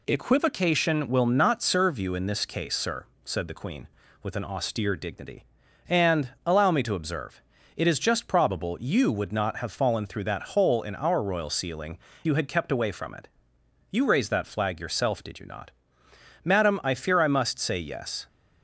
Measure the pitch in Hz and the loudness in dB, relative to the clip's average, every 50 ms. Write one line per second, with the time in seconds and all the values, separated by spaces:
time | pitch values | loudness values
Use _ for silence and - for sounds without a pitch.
0 | _ - - 143 - - 247 285 339 311 - - 185 170 156 - - 170 156 151 | _ -2 -2 -2 2 2 4 4 4 0 0 0 0 2 2 2 2 0 0 0
1 | 147 104 127 127 123 120 120 135 165 214 233 - - - - 180 190 185 147 117 | 0 2 2 2 4 4 4 4 4 4 2 0 -2 0 2 2 2 2 2 0
2 | 95 92 90 90 92 98 101 - - - - - 80 69 - - - - 73 64 | -2 -2 0 0 0 -2 -2 -2 -4 -6 -6 -8 -6 -4 -4 -4 -4 -4 -6 -6
3 | - _ _ _ _ - - 107 90 82 82 - - 95 76 69 62 - _ _ | -10 _ _ _ _ -4 -4 -4 -4 -4 -8 -8 -8 -8 -8 -10 -12 -16 _ _
4 | _ _ _ _ - 101 - 98 98 - 98 92 - - - 117 104 101 95 80 | _ _ _ _ -10 -6 -4 -4 -4 -4 -4 -6 -6 -4 -2 0 0 0 0 0
5 | - 87 73 - 71 67 60 - - _ _ _ _ _ _ _ _ - 175 175 | -4 -8 -8 -8 -12 -14 -14 -16 -20 _ _ _ _ _ _ _ _ 0 2 4
6 | 170 170 165 156 135 120 - _ _ 170 180 202 208 190 165 147 120 120 104 87 | 4 4 4 2 0 -2 -8 _ _ 2 4 4 4 4 2 2 0 0 -2 -4
7 | 78 78 87 73 58 50 - - _ _ _ _ _ _ _ - 165 170 156 - | -4 -6 -6 -8 -8 -10 -16 -20 _ _ _ _ _ _ _ 0 2 2 2 2
8 | - 226 233 226 - - - 180 156 110 98 80 87 85 87 - 117 127 175 247 | 2 2 2 0 0 0 2 4 4 4 2 -2 -2 -4 -4 -4 -4 0 2 4
9 | 269 180 110 101 104 87 104 110 104 107 - - 123 107 - - 139 127 117 110 | 4 2 2 0 -2 -2 0 0 0 0 -2 -4 -8 -8 -2 0 2 2 2 0
10 | 107 98 - 107 98 104 101 92 - - - 202 196 160 123 113 - 104 98 - | -2 -4 -4 -4 -2 -2 -2 -4 -4 -2 2 2 4 4 4 0 0 -6 -8 -4
11 | 143 165 180 151 107 98 92 87 78 73 - - - 85 82 78 76 80 85 - | -2 0 0 0 0 0 -2 -2 -2 -4 -4 -4 -4 -4 -6 -6 -8 -8 -10 -12
12 | - - - - _ 160 139 151 151 - - 175 - - 143 120 113 104 92 - | -14 -20 -20 -4 _ 0 2 2 0 0 -2 -2 0 0 0 0 0 -2 -2 -6
13 | - 58 50 50 - _ _ _ _ _ _ _ _ _ _ _ _ _ - 220 | -8 -10 -10 -14 -18 _ _ _ _ _ _ _ _ _ _ _ _ _ 0 0
14 | 285 262 180 143 110 - 110 95 87 - - 110 101 95 90 - 82 78 - - | 4 4 4 4 4 2 0 -2 -2 -2 -2 -2 0 0 -2 -4 -8 -6 -2 -2
15 | 123 113 101 - - - - - - 50 50 53 - - _ _ _ _ _ _ | 0 0 -2 -4 -8 -14 -14 -14 -14 -14 -14 -14 -14 -18 _ _ _ _ _ _
16 | _ _ - - - - - - _ 170 190 208 214 208 202 190 - 135 131 - | _ _ -20 -20 -20 -20 -20 -8 _ 2 4 6 6 4 2 2 0 -2 -2 -2
17 | - 185 185 180 160 147 139 139 123 - - - - - 104 90 82 71 65 53 | 0 2 4 4 4 4 2 2 0 0 -4 -6 -4 -4 -2 -4 -4 -6 -10 -10
18 | 50 - - - - _ _ _ _ _ _ _ | -10 -10 -10 -10 -12 _ _ _ _ _ _ _